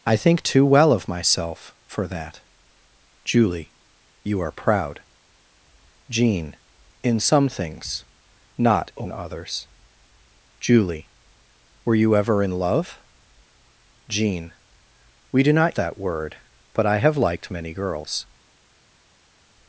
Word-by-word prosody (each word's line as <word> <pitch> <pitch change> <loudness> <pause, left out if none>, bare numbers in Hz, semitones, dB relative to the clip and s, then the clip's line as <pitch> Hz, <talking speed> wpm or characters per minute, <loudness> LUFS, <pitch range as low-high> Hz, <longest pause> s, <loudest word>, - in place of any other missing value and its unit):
I 115 - +3
think 170 +10 +3
too 135 +1 +5
well 140 +3 +7
of 110 -9 +1
myself 85 -1 0
for - - -5
that. - - -10 0.8
JULIE. 90 -9 +1 0.5
You 105 -1 -2
are 80 -4 -4
proud. - - -1 1.1
JEAN. 110 -11 0 0.5
In 120 -3 +2
some 140 +5 +5
things 90 -12 -7 0.5
not - - +2
in - - -9
others. - - -8 0.9
JULIE. 90 -10 +2 0.7
Were 115 - +2
you 110 0 +4
ever 105 0 +2
in 95 - -1
love? 90 -1 -2 1.1
JEAN. 100 -6 -2 0.8
We 130 - +5
do 150 +2 +5
not 160 +2 +3
that - - -4
word, 80 -5 -5 0.4
but 110 - +1
I 105 0 +3
have 150 +7 +3
liked 120 -4 -1
many 85 -3 -8
girls. 80 -4 -5
105 Hz, 115 wpm, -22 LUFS, 85-120 Hz, 1.1 s, well